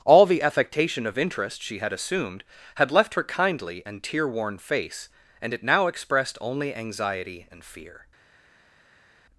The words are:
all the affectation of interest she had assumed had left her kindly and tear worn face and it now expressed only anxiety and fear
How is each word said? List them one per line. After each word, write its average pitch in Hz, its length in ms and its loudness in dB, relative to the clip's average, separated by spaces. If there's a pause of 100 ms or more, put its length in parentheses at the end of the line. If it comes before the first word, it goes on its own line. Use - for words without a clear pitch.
all 175 220 10
the 180 160 2
affectation 147 640 0
of 110 120 -2
interest 139 440 -4
she 110 160 -10
had 101 160 -4
assumed 98 500 -4 (320)
had 135 160 2
left 196 220 4
her 175 100 -2
kindly 98 600 -2
and 104 200 -12
tear 151 260 -2
worn 107 300 -6
face - 500 -6 (320)
and 117 140 -4
it 117 100 -8
now 175 240 2
expressed - 540 -2
only 139 340 -4
anxiety 98 800 -6
and 85 120 -20
fear - 420 -20 (1300)